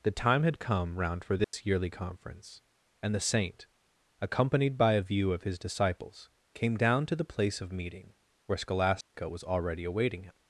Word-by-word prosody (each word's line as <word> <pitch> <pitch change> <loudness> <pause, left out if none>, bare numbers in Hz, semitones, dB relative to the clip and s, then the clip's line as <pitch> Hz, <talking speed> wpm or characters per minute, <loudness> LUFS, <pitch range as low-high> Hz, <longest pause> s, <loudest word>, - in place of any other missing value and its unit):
The 105 - +3
time 120 +6 +4
had 165 -2 +3
come 90 -9 -1
round 90 -1 -2
for 100 - 0
this 105 +1 -2
yearly 95 -3 +1
conference, 90 +1 -12 0.4
and 105 +1 -1
the 105 - 0
Saint, 100 -3 0 0.6
accompanied 135 +1 +2
by 115 -1 +7
a 105 -1 +4
view 95 0 +1
of 90 0 -3
his 95 -3 -4
disciples, 90 0 -3 0.2
came 115 -1 0
down 125 +6 +4
to 170 - 0
the 170 - -1
place 105 -9 -1
of 95 -1 -9
meeting, 90 +1 -9 0.3
where - - -1
Scholastica 95 -2 -1
was 85 +1 -8
already 85 -2 -2
awaiting 95 +1 -1
him. 90 - -20
95 Hz, 185 wpm, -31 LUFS, 90-115 Hz, 0.6 s, by